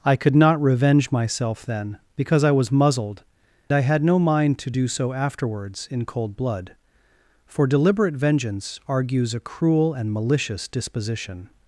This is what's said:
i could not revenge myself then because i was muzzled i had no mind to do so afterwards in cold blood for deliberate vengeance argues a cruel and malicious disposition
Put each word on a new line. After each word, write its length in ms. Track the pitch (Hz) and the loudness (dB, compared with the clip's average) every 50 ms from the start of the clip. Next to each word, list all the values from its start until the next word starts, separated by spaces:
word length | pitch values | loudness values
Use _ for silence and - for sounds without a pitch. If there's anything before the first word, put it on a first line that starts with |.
| _ | _
i 120 | 139 139 | 2 0
could 200 | - - 147 131 | 2 2 4 6
not 260 | 151 156 156 165 147 | 6 6 6 4 4
revenge 500 | 147 135 131 120 139 143 143 147 127 - | 2 2 2 4 4 4 4 4 4 2
myself 540 | 135 120 117 110 - - 127 113 110 - - | -2 -2 -2 -2 -4 -4 -4 -6 -6 -8 -8
then 320 | - 113 107 104 104 104 - _ _ _ | -8 -8 -6 -6 -8 -10 -12 _ _ _
because 280 | - 135 - 165 151 143 | -8 -2 0 2 4 4
i 80 | 147 | 4
was 200 | 143 135 127 107 | 4 2 2 2
muzzled 520 | 139 139 139 147 131 123 107 104 104 - _ _ _ _ _ _ _ _ _ _ | 2 4 4 2 2 0 -6 -6 -10 -14 _ _ _ _ _ _ _ _ _ _
i 100 | 143 143 | 0 0
had 220 | 131 131 156 151 147 | 2 2 0 2 2
no 140 | 170 180 | 2 4
mind 400 | 180 175 160 151 151 151 147 139 - | 4 4 2 2 2 2 0 0 -2
to 120 | - 135 | -4 -6
do 180 | 117 127 127 120 | -2 -2 -2 -2
so 240 | - - 135 123 | -2 -4 -4 -4
afterwards 760 | 127 131 139 143 - - 131 117 107 104 101 101 98 - - - | -4 -4 -4 -4 -4 -4 -6 -6 -4 -6 -10 -12 -12 -14 -12 -8
in 160 | 135 123 117 | -6 -6 -6
cold 300 | - - 123 113 107 101 | -4 -4 -6 -6 -6 -6
blood 360 | - 127 127 110 92 90 95 - _ _ _ _ _ _ _ _ _ _ _ _ _ _ | -6 -4 -4 -4 -6 -8 -12 -18 _ _ _ _ _ _ _ _ _ _ _ _ _ _
for 200 | _ - - 143 | _ 0 0 2
deliberate 500 | 131 143 139 147 185 202 208 214 175 147 | 2 4 4 4 2 2 2 0 -2 0
vengeance 640 | 127 143 147 151 147 120 110 101 98 - - - - _ - | 0 0 2 2 2 0 -4 -6 -8 -8 -12 -16 -14 _ -4
argues 460 | 135 131 131 123 131 127 123 113 117 | -2 -2 -2 0 0 -2 0 -2 -4
a 60 | 117 | -8
cruel 540 | _ - - - 165 165 160 156 156 160 147 | _ -12 -6 0 2 2 4 4 2 0 -2
and 180 | 127 113 107 | -4 -4 -4
malicious 560 | 104 107 110 117 147 139 - - 107 92 - - | -2 -2 0 0 0 0 0 -6 -8 -10 -10 -8
disposition 840 | - 127 - - - 110 104 110 113 107 - - 92 90 95 - _ _ _ | -8 -8 -8 -6 -8 -6 -4 -4 -6 -6 -8 -12 -12 -14 -16 -18 _ _ _